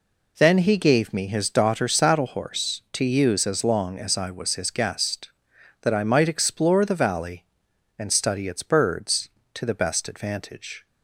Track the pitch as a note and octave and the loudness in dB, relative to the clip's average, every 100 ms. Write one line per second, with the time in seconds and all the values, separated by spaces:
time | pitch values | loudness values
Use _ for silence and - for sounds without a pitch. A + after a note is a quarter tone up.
0 | _ _ _ - D#3 F#3 F3+ G#3 D#3+ B2 | _ _ _ 4 6 6 4 4 4 4
1 | G#2+ G2+ G2 G#2+ G2 - A2 A2+ B2 - | 2 -4 -2 -4 0 2 2 0 -2 2
2 | D#3 D#3+ B2+ F#2+ - - - - _ - | 4 2 -2 -6 -8 -8 -6 -8 _ -4
3 | C3 C3 C3+ G2 G#2 F#2+ A#2 A2 F2+ F#2+ | 0 2 2 2 -2 -2 0 0 -2 -8
4 | F2 - F#2 F#2 E2 - F2+ - G#2+ F2+ | -4 -2 -4 -6 -6 -4 -6 -2 -4 -2
5 | - - - _ _ _ - _ B2 G#2+ | -6 -6 -14 _ _ _ -20 _ -2 0
6 | G#2+ B2+ D#3+ D#3 - - E3 F#3+ G3+ F3+ | 2 2 2 0 -4 0 2 2 2 0
7 | A#2+ E2+ F2 F2 _ _ _ _ _ - | 0 0 -8 -12 _ _ _ _ _ -12
8 | G2+ - - G2+ G2 - - D#3 G#2+ E2+ | -2 0 0 -2 -6 -8 0 2 2 -2
9 | - - - _ _ - A#2+ G2 E2+ - | -4 -6 -6 _ _ -8 -6 -2 -2 -2
10 | - - G#2 G#2 - - - - _ _ | -8 -8 -8 -8 -10 -16 -16 -16 _ _